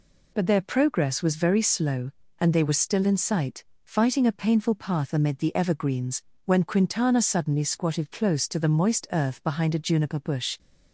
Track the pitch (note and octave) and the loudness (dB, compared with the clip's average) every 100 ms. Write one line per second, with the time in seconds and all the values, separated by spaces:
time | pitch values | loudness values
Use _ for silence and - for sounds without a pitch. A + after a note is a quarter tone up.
0 | _ _ _ - F3+ G3+ F#3+ B3+ D4 - | _ _ _ -2 2 2 2 0 2 2
1 | C#3 - E3 D#3 E3+ G#3 G#3+ - D3+ C3 | 0 0 -2 0 2 2 0 0 0 -2
2 | B2+ - - _ E3+ E3 D3+ D3 - G3 | -6 -10 -20 _ 2 4 2 0 0 0
3 | G3 G3 - G3 C3 - - - _ - | 2 0 0 -2 -2 -8 -20 -20 _ 0
4 | A#3 C#4 A#3+ - G3+ A3+ A#3 G#3 - E3+ | 0 2 0 0 0 2 0 -4 -2 -2
5 | C#3 D#3 D3 C#3 D#3+ F3 F3+ D#3+ C#3+ B2+ | 0 0 0 0 -2 0 0 0 -2 -2
6 | B2+ - - - - F#3 F3 G3+ F#3 A3 | -4 -6 -10 -14 0 0 2 0 0 0
7 | B3+ B3 - F3+ D3+ D3 D3 - E3+ D#3+ | 0 2 0 -2 0 -2 -2 -2 -4 -4
8 | D3+ - G#3+ D3 - D#3+ D#3 D#3 G3 A3+ | -6 -2 0 0 -2 0 0 2 0 -2
9 | - E3+ C#3 C3 D3+ D3 D#3+ D#3 D#3 D#3+ | -4 -2 -2 -4 -6 -2 -2 -2 0 0
10 | D3+ D3+ - C3+ - - _ _ _ | 0 -4 -4 -4 -6 -10 _ _ _